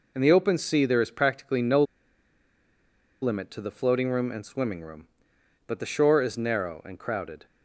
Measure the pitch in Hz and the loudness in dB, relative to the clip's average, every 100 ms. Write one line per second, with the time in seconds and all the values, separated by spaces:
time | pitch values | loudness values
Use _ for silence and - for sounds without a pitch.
0 | _ 131 135 185 185 175 - 151 135 123 | _ 0 4 6 4 0 0 0 2 2
1 | 110 - 139 - - 127 120 139 147 _ | 0 0 -2 -2 -4 -2 2 2 2 _
2 | _ _ _ _ _ _ _ _ _ _ | _ _ _ _ _ _ _ _ _ _
3 | _ _ 127 104 95 - 101 - 127 127 | _ _ -4 -4 -8 -10 -10 -4 0 0
4 | 127 127 123 110 104 - 123 87 80 78 | 0 -2 -4 -6 -10 -6 -6 -6 -12 -16
5 | 76 _ _ _ _ _ - 113 117 - | -20 _ _ _ _ _ -10 -8 -6 2
6 | 147 151 127 117 117 110 90 78 - 90 | 4 4 0 -4 -2 -2 -4 -8 -14 -12
7 | - 107 85 78 - _ | -6 -6 -6 -14 -20 _